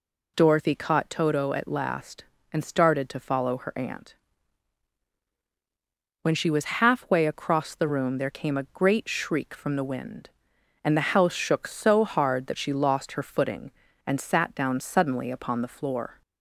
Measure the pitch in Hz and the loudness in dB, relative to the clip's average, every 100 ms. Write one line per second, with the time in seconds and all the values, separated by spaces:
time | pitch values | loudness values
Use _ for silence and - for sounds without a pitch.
0 | _ _ _ - 160 156 156 143 - 156 | _ _ _ 4 4 4 0 -4 0 0
1 | - - 156 151 139 139 - 143 131 131 | 0 -2 0 0 -2 -6 -6 -6 -4 -8
2 | - - _ _ _ 156 - - 165 147 | -10 -20 _ _ _ -8 -4 4 4 4
3 | 131 131 - 131 127 127 - - 127 - | -2 -10 -2 -2 0 -4 -6 -8 -8 -10
4 | - _ _ _ _ _ _ _ _ _ | -16 _ _ _ _ _ _ _ _ _
5 | _ _ _ _ _ _ _ _ _ _ | _ _ _ _ _ _ _ _ _ _
6 | _ _ 165 160 170 151 - - 233 254 | _ _ -2 0 0 0 -2 2 2 2
7 | - 175 156 - - 160 - - 156 143 | 2 2 2 -2 0 0 0 -4 -2 0
8 | 131 131 135 - 156 139 135 - 185 220 | 0 -2 -6 -4 -4 -4 -6 0 2 2
9 | - - - 156 - - 147 143 135 131 | -2 -8 -2 -4 -4 -8 -4 -4 -4 -6
10 | 123 - - _ _ _ _ _ 151 151 | -8 -14 -18 _ _ _ _ _ 0 2
11 | 147 202 180 - - 147 - - 220 214 | 2 4 4 0 -2 -2 -2 0 4 4
12 | 220 - 139 127 131 - - 139 143 135 | 4 2 2 0 -4 -6 -2 0 2 0
13 | - - - - 135 98 - _ _ _ | -2 -8 -4 -2 -2 -4 -12 _ _ _
14 | - 139 - 175 - - 135 131 - 190 | -4 -4 0 0 0 -2 -2 -2 0 2
15 | 160 127 123 127 - 120 120 - 139 123 | 2 -2 -6 -8 -6 -4 -6 -6 -6 -6
16 | 113 - _ _ | -8 -14 _ _